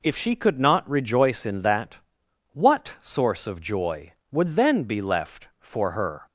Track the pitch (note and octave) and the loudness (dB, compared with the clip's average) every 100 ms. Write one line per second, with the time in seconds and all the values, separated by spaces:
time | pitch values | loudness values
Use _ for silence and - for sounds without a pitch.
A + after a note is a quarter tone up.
0 | D#3+ - A#3 A#3+ A3 C3+ C#3 E3+ - C#3+ | -2 -2 -4 0 0 2 2 2 0 -4
1 | A#2+ B2 C3+ A#2+ A2 G2+ G2+ G#2 F2+ - | 0 2 2 2 -6 -2 0 0 -2 -18
2 | _ _ _ _ _ C#3 A#3 D4 - - | _ _ _ _ _ 2 4 4 -4 -18
3 | - - B2 F#2+ - F2 E2 G2+ F2 D#2 | -8 -2 -2 -2 -8 -10 -6 -4 -4 -6
4 | - _ _ C#3+ F3 D#3 C#4 B3+ A2+ G#2 | -14 _ _ -2 0 2 2 2 0 -4
5 | G2 F2 D2+ - - _ - A#2 G2 G2 | 0 -2 -2 -14 -20 _ -10 -4 -2 -2
6 | F#2 D2 - | -6 -6 -18